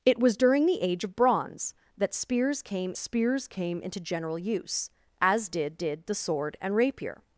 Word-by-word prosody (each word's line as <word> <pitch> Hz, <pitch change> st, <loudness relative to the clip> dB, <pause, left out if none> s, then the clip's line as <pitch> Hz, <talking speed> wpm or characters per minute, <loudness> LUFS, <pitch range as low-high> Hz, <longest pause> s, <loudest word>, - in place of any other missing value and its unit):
It 255 Hz, -2 st, +6 dB
was 245 Hz, -4 st, +5 dB
during 260 Hz, +5 st, +6 dB
the 365 Hz, +1 st, +3 dB
age 180 Hz, +1 st, 0 dB
of 195 Hz, -4 st, -6 dB
bronze 250 Hz, +2 st, +2 dB, 0.2 s
that -, -, 0 dB
spears 265 Hz, +3 st, 0 dB
came 185 Hz, -2 st, -5 dB
spears 245 Hz, +3 st, 0 dB
came 175 Hz, -2 st, -5 dB
into 185 Hz, +3 st, -7 dB
general 165 Hz, -2 st, -4 dB
use, 200 Hz, +2 st, -2 dB, 0.3 s
as 200 Hz, +4 st, +4 dB
did 160 Hz, -1 st, -4 dB
did 160 Hz, -1 st, -4 dB
the 210 Hz, -, -2 dB
sword 150 Hz, -5 st, -2 dB
and 190 Hz, +1 st, -3 dB
rapier. 245 Hz, +5 st, 0 dB
195 Hz, 180 wpm, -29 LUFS, 175-245 Hz, 0.3 s, It